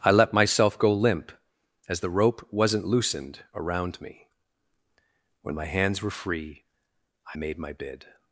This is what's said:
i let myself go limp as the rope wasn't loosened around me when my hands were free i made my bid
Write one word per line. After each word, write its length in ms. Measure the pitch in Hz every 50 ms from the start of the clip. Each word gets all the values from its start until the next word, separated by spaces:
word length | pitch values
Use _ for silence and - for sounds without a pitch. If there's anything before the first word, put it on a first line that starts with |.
| -
i 60 | 101
let 240 | 98 107 113 - -
myself 460 | 104 107 104 - - 110 104 - -
go 120 | - 107
limp 400 | 104 101 110 120 98 80 - - - _ _ _ _ _ _ _ _ _ _
as 120 | - 87 -
the 100 | - 90
rope 380 | 87 98 107 117 117 - - _
wasn't 340 | - 104 110 107 110 104 90
loosened 560 | 92 113 123 113 - - 73 67 69 69 - - _ _
around 460 | - 80 82 87 90 90 90 90 -
me 280 | - 98 90 _ _ _ _ _ _ _ _ _ _ _ _ _ _ _ _ _ _ _ _ _ _ _ _ _
when 120 | _ - 76
my 120 | 76 78
hands 360 | 78 82 98 95 98 101 98
were 80 | 107 104
free 540 | - - - 98 85 80 78 78 73 - _ _ _ _ _ _ _ _ _ _ _ _ _ - -
i 20 |
made 220 | 78 76 78 76
my 160 | 80 78 73 73
bid 320 | _ 71 67 65 65 - - _ _ _ _